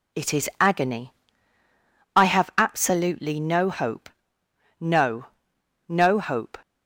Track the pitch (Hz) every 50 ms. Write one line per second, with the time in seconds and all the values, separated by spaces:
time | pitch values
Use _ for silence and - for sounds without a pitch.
0 | _ _ _ 160 147 - - 147 - - - _ 185 196 190 - 139 127 123 113
1 | 123 131 _ _ _ _ _ _ _ _ _ _ _ _ _ _ _ _ _ _
2 | _ _ _ 190 196 185 185 190 180 - _ - 220 208 - - - - 185 170
3 | 175 180 170 - - 151 151 151 156 160 165 175 185 190 185 - 139 117 110 -
4 | _ - _ _ _ _ _ _ _ _ _ _ _ _ _ _ 165 165 170 160
5 | 139 123 113 117 127 - _ _ _ _ _ _ _ _ _ _ _ - 170 175
6 | 175 180 202 214 180 - 139 117 110 _ - - _ _ _ _ _